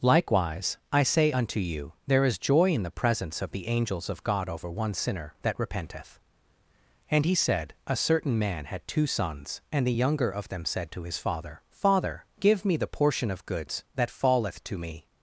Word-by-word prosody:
Likewise, 95 - +3
I 145 0 +5
say 155 +2 +5
unto 120 -5 0
you, 80 -4 -4 0.2
there 135 0 +5
is 120 -8 +2
joy 165 - +5
in 115 - 0
the 85 - -4
presence 100 -5 -1
of - - -4
the 100 +2 -7
angels 115 -7 -1
of - - -6
God 100 -4 0
over 85 0 -6
one 105 +4 -3
sinner 85 -3 -3
that - - -1
repenteth. - - -6 0.9
And 150 0 +4
he 185 - +3
said, 90 - +2
A - - -1
certain 160 -7 +2
man 95 -9 -2
had - - -9
two 155 -1 +1
sons: 80 - -3
and 135 -4 +2
the 125 - +3
younger 125 0 +2
of 100 +1 -6
them 90 -6 -7
said - - -3
to 90 - -7
his 85 0 -4
father, 80 -2 -5
Father, 195 -2 +1
give 205 0 +4
me 180 -5 +3
the - - -1
portion 145 -5 +1
of 95 -3 -5
goods - - -4
that - - +2
falleth 125 -7 +1
to 100 - -6
me. 80 -1 -9
110 Hz, 195 wpm, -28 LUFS, 85-145 Hz, 0.9 s, I